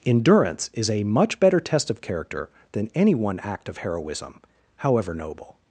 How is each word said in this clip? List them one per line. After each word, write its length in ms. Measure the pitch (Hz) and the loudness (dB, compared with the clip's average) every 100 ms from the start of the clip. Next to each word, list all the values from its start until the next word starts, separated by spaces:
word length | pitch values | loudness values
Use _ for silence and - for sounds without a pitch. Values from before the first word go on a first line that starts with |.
Endurance 680 | - 120 123 208 101 76 - | 2 4 6 6 4 -4 -8
is 160 | - 110 | -4 -2
a 140 | 107 | -2
much 360 | 104 117 220 - | 0 2 2 4
better 200 | 190 180 | 4 2
test 320 | - 151 - | 0 -2 -2
of 100 | 107 | -8
character 480 | - 87 76 73 71 _ _ | -6 -8 -8 -10 -12 _ _
than 180 | 107 110 | -6 -4
any 180 | 156 214 | 2 2
one 260 | 139 104 92 | 2 0 -4
act 280 | 104 95 - | -6 -10 -10
of 100 | 90 | -10
heroism, 640 | 101 85 76 71 69 - _ _ _ _ | -6 -6 -6 -10 -12 -18 _ _ _ _
however 360 | 143 120 92 | 0 0 0
noble. 440 | 82 78 73 - _ _ | -8 -10 -12 -18 _ _